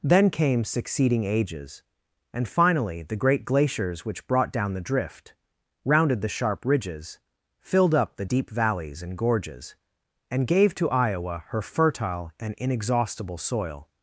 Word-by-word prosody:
Then 185 +7 +6
came 135 -8 +2
succeeding 120 0 0
ages, 90 -9 -3 0.5
and 120 0 -2
finally 145 - +2
the 110 - -6
great 135 +5 +2
glaciers 125 - 0
which 110 -5 -7
brought 130 0 +2
down 100 -1 -2
the 95 - -5
drift, 130 +8 -4 0.5
rounded 145 -5 +4
the 110 - -1
sharp 105 +1 -3
ridges, 95 - -2 0.4
filled 185 -3 +3
up 155 - +2
the 100 - -6
deep 125 +7 -1
valleys 95 -9 -2
and 90 +1 -8
gorges, 110 - -2 0.6
and 130 0 0
gave 195 - +5
to 165 -3 0
Iowa 90 -9 -1
her 110 -3 -2
fertile 95 - -1
and 110 -2 -6
inexhaustible 120 -6 -2
soil. 80 - -4
115 Hz, 145 wpm, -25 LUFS, 90-135 Hz, 0.6 s, Then